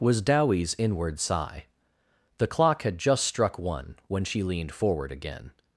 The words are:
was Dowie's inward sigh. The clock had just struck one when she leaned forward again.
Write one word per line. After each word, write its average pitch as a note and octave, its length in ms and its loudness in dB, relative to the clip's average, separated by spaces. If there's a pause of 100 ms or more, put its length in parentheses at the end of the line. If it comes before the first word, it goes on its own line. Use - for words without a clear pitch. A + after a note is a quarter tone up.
was A#2 180 4
Dowie's G#2+ 580 2
inward E2+ 420 0
sigh. D2+ 460 -4 (720)
The A2+ 80 2
clock D#3+ 380 2
had F#2 160 -2
just C3+ 240 2
struck - 340 0
one E2+ 380 -6 (100)
when F#2+ 180 -2
she G2+ 200 -2
leaned E2+ 280 -2
forward D2+ 400 0
again. C#2 380 -10 (260)